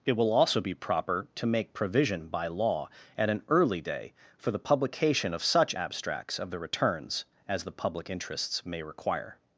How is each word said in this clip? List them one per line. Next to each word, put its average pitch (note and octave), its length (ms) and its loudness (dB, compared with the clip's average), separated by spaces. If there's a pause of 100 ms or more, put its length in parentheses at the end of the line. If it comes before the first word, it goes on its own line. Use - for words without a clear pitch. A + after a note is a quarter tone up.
It C3 80 4
will A2+ 200 4
also C3 280 4
be F#2 120 -4
proper F2+ 640 0
to - 100 -4
make A2+ 280 0
provision G2 540 0
by E2+ 200 -2
law F2 420 0 (280)
at G#2+ 120 2
an G#2+ 200 0
early C#3 320 4
day C#2 320 -6 (240)
for - 140 0
the G2 80 -2
publication C#3 760 2
of E2+ 100 -4
such - 320 4
abstracts - 680 -6
of F#2+ 120 -6
the F2+ 80 -6
returns E2 680 -2 (240)
as F#2 160 -2
the F#2 60 -6
public - 380 -4
interests - 560 -6
may E2+ 180 -6
require. - 560 -6 (180)